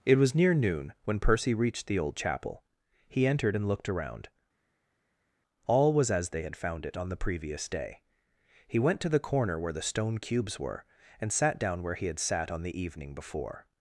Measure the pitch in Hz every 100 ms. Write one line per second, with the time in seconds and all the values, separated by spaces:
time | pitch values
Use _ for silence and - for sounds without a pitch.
0 | - 135 135 147 180 165 110 78 69 -
1 | - 107 - 113 - 110 117 - - 98
2 | 73 - 87 67 - - _ _ _ _
3 | _ 131 131 143 110 104 101 101 - 90
4 | 69 57 - _ _ _ _ _ _ _
5 | _ _ _ _ _ _ - 123 151 151
6 | 120 92 87 80 78 - 87 82 73 90
7 | 90 92 - 85 78 73 - 82 65 -
8 | _ _ _ _ _ _ _ 117 135 190
9 | 170 151 - 139 110 82 85 78 - -
10 | 110 110 - 120 98 - 67 50 - _
11 | - - 107 - 151 - 104 90 87 87
12 | 95 76 - 90 82 82 87 87 87 80
13 | 71 69 - 78 60 - _ _